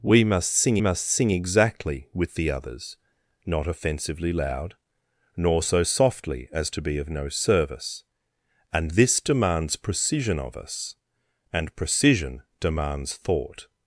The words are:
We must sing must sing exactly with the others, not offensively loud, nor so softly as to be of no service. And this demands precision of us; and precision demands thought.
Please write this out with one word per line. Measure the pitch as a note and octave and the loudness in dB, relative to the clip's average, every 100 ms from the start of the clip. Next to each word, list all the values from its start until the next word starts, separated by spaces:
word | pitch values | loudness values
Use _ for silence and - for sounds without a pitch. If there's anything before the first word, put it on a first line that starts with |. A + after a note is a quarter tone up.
We | - A#2 | 8 6
must | A2 F#2 - | 8 2 2
sing | - - G#2+ | 0 2 4
must | G#2 F#2 - | 2 0 -2
sing | - A#2+ | 0 2
exactly | F#2 F2 G2+ A2+ - D#2+ C#2 - | 0 2 2 2 0 -8 -8 -8
with | F#2 E2+ - | -4 -2 0
the | D#2 | -2
others, | C2+ A#1+ B1 - - _ _ _ _ - | -2 -8 -14 -16 -18 _ _ _ _ -4
not | E2 D2 | -2 -2
offensively | E2 E2 D#2 - D#2 E2+ | -4 -4 -4 -6 -4 -2
loud, | E2+ C#2 C2 E2+ - _ _ _ _ _ - | -2 -2 -4 -8 -12 _ _ _ _ _ -2
nor | E2+ E2 | 2 2
so | - F2 | 2 0
softly | E2 - C3 - - B1+ A#1+ | 0 4 2 2 -8 -8 -6
as | D#2+ D#2 | -6 -4
to | - | -4
be | D#2 D2 | -4 -4
of | D2 | -4
no | D2+ C#2+ | -6 -6
service. | - - F#2+ D2 B1+ - - _ _ _ _ _ _ _ | -2 2 2 2 -6 -12 -14 _ _ _ _ _ _ _
And | E2 E2 | -4 0
this | E2+ B2+ - | 4 4 4
demands | - C#3 F#2+ E2 D#2+ - | 0 2 2 2 -2 -6
precision | - F#2+ - D3+ A#2 D#2 | -6 -4 -2 -2 -2 -2
of | C2 A1+ | -4 -10
us; | - - - - _ _ _ _ _ | -12 -12 -12 -14 _ _ _ _ _
and | E2+ D#2+ | -4 -4
precision | - - - D3 A#2 C#2 C2+ _ _ | -6 -4 2 4 4 -2 -10 _ _
demands | E2+ D#2 D2 C#2+ C2+ - | -2 0 -2 -4 -8 -8
thought. | - E2 A#1+ - - _ | -2 -2 -2 -12 -20 _